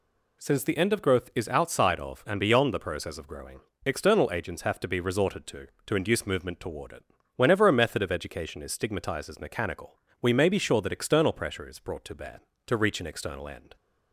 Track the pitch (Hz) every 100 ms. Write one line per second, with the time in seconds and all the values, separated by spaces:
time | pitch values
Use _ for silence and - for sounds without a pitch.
0 | _ _ _ _ - 143 - 156 190 208
1 | 147 127 - - 107 131 165 - 98 80
2 | 69 67 - 104 101 117 143 85 - 73
3 | - 80 76 71 67 67 _ _ 135 -
4 | 190 214 135 87 90 85 110 - 92 92
5 | 90 95 95 - - 71 69 _ - 98
6 | 92 113 101 95 90 85 92 76 69 62
7 | _ _ _ - 127 190 208 127 117 107
8 | 95 87 - 92 80 - - - - 98
9 | - 80 76 80 85 - 101 73 - _
10 | _ _ 123 120 165 196 - 120 95 90
11 | - 151 147 - 76 - 69 67 - 82
12 | - 71 65 60 _ _ - 117 107 -
13 | 80 - 85 69 71 64 _ - _ _
14 | _